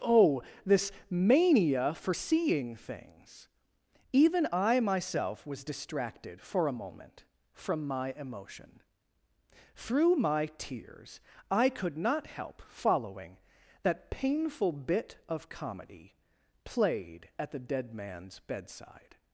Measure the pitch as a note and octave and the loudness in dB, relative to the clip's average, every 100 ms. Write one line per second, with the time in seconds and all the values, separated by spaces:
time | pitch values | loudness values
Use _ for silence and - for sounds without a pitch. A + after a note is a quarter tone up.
0 | A3+ A#3 F3 C3+ - - - G3 - - | 6 8 8 4 -6 -12 2 4 2 -10
1 | - F3 F#3+ C#4+ F4+ C4+ E3 B2+ C3+ E3 | -6 0 4 6 6 6 6 2 0 -2
2 | - F3 - D#4+ E4 D#3 A#2+ A2+ - G2 | -4 -4 0 0 2 0 -2 -10 -12 -12
3 | - E2 - - - _ _ _ _ _ | -14 -20 -20 -20 -20 _ _ _ _ _
4 | _ C4 D#4+ F4 D#4 F3+ G3+ B3+ G#3+ F#3+ | _ 4 6 4 0 0 2 2 2 0
5 | - D#3 F#2+ G#2+ D3 C#3 C#3 C3+ - D3 | -2 -4 -4 -6 -10 -10 -8 -10 -6 -4
6 | A#2+ - G2+ F2 - G3 D#3 B2 F#2+ F#2 | -6 -8 -14 -14 -4 0 0 -2 -10 -12
7 | C2 - _ _ _ - - D#3 C#3+ C3 | -20 -20 _ _ _ -10 -4 -2 -2 -4
8 | C3 C3 C3+ A2 G2 - - - _ _ | -4 -6 -10 -10 -12 -18 -20 -20 _ _
9 | _ _ _ _ _ - - - - C4 | _ _ _ _ _ -20 -20 -16 -2 4
10 | E4+ E4 E3+ D3+ D3+ - - B2 - - | 4 4 2 2 -2 -6 -10 -10 -10 -18
11 | A2+ - _ - _ G3 C4 C4 F3+ D3 | -20 -20 _ -20 _ 2 2 2 -4 -2
12 | G3+ D4+ - - D#2+ - - - A3+ D#3+ | -2 -2 -6 -10 -10 -10 -20 -2 2 2
13 | G#2+ G2 F2 F#2+ _ _ _ _ F#3 E3+ | 0 -10 -14 -18 _ _ _ _ -2 -2
14 | - - C4+ D4+ D#4+ - F#3+ C#3+ C3 F#3+ | -6 -4 -2 0 -2 -2 -2 -2 -2 -2
15 | - - - D#3+ - - C3+ F#2+ - E2+ | -2 -18 -8 -8 -8 -10 -8 -10 -14 -18
16 | F2 _ _ _ _ _ - B3 G3+ A#2 | -20 _ _ _ _ _ -8 0 2 0
17 | E2+ E2+ - - D3+ C#3 B2+ C3+ A#2+ A2 | -6 -16 -16 -10 -8 -8 -4 -4 -4 -10
18 | G2+ F2 F#2+ - - A2+ F#2 - - - | -10 -10 -14 -18 -10 -10 -10 -18 -18 -20
19 | _ - _ | _ -20 _